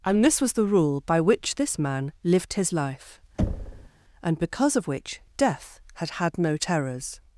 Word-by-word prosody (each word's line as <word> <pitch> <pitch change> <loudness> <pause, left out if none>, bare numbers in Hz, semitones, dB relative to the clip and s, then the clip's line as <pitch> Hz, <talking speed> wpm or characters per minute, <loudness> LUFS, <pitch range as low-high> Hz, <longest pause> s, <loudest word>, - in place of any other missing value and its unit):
And 205 +5 +4
this 305 -1 +6
was 260 -5 +2
the 225 - +2
rule 165 -9 +3
by 165 +3 +2
which 210 +8 +3
this 285 +1 -1
man 140 -1 -3
lived 180 0 +2
his 195 -4 0
life, 140 -5 -5 1.0
and 165 -2 -1
because 260 - +1
of 245 - 0
which 135 -2 -6 0.2
death - - -1 0.2
had 165 -2 -6
had 170 0 -2
no 160 -4 +1
terrors. 140 -6 -3
170 Hz, 170 wpm, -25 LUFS, 145-205 Hz, 1.0 s, this